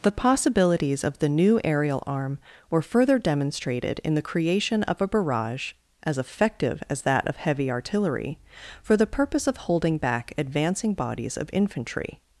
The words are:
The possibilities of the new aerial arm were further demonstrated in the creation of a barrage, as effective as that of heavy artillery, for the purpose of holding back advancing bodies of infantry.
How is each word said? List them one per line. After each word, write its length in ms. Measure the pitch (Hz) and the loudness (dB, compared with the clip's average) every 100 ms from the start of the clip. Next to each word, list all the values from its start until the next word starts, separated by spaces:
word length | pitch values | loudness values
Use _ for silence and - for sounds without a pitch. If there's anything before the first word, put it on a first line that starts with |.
The 100 | 202 | 0
possibilities 920 | - 247 269 302 220 180 170 143 139 | 2 2 2 2 4 4 4 0 0
of 160 | - - | -4 0
the 100 | 151 | 0
new 320 | 151 190 226 | 4 4 4
aerial 380 | - 147 147 135 - | 2 0 0 -2 -4
arm 320 | 139 135 139 - - _ | -6 -4 -8 -12 -20 _
were 100 | 165 | -2
further 380 | - 233 254 262 | 2 2 4 4
demonstrated 800 | 175 143 143 - 143 123 - - | 2 0 -2 -4 -4 -4 -4 -4
in 120 | - | 0
the 80 | 151 | 0
creation 580 | - 175 165 190 - 220 | 0 -2 0 0 0 -2
of 160 | - 175 | -2 -2
a 80 | 196 | 0
barrage, 680 | 220 165 117 113 131 - - _ _ | 0 0 0 -2 -6 -10 -14 _ _
as 140 | 160 135 | -4 -2
effective 680 | 127 - 220 - 131 - - | -4 0 0 2 -2 -2 -6
as 140 | 143 | -2
that 240 | - 131 - | 2 2 0
of 100 | - | -2
heavy 320 | 165 139 135 | -2 -2 -2
artillery, 720 | 123 - 208 196 113 131 - - - - - | -4 -2 0 0 -2 -4 -10 -16 -20 -20 -18
for 160 | - 214 | 0 2
the 80 | |
purpose 400 | 214 - 277 302 | 4 2 0 2
of 120 | - 247 | 0 -2
holding 420 | - 170 165 156 | 0 2 2 0
back 340 | 131 120 - - | 0 -2 -4 -6
advancing 560 | 139 147 160 196 220 | -4 0 0 0 -2
bodies 420 | 185 120 113 113 - | -2 -4 -4 -6 -6
of 140 | 147 | -2
infantry. 680 | - 202 - 120 - - - _ _ | 0 0 -2 -6 -6 -6 -12 _ _